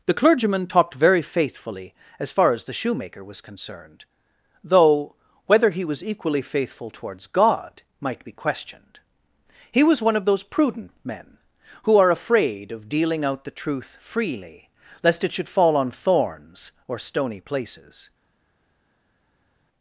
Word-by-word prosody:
The 180 - +4
clergyman 220 - +3
talked 175 -3 +2
very 170 +6 +5
faithfully 115 - -5 0.2
as - - 0
far - - +4
as 115 - -5
the - - -10
shoemaker 230 - -3
was 100 0 -2
concerned; 100 -3 -8 0.6
though 155 -5 +4 0.3
whether 215 +2 +6
he 185 +1 -5
was 155 +1 -3
equally 165 -9 -3
faithful 130 -4 -5
towards 95 -2 -9
God 215 - +1 0.2
might - - -6
be - - -16
questioned. - - -6 0.7
He 260 +4 +5
was 310 -5 +5
one 225 0 +2
of 215 -3 -1
those 200 -1 +2
prudent 240 -1 -2
men, - - -12 0.4
who 220 -1 +5
are 185 -2 +7
afraid 165 - 0
of 110 -2 -12
dealing 160 -1 -1
out 135 0 -3
the - - -11
truth 140 -5 -7
freely 230 0 -7 0.3
lest 170 +2 +3
it 185 - -2
should 180 - -1
fall 170 -5 +4
on 135 -3 0
thorns 95 - -2 0.2
or - - -6
stony 115 -8 -2
places. 130 -2 -6
165 Hz, 145 wpm, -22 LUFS, 130-200 Hz, 0.7 s, are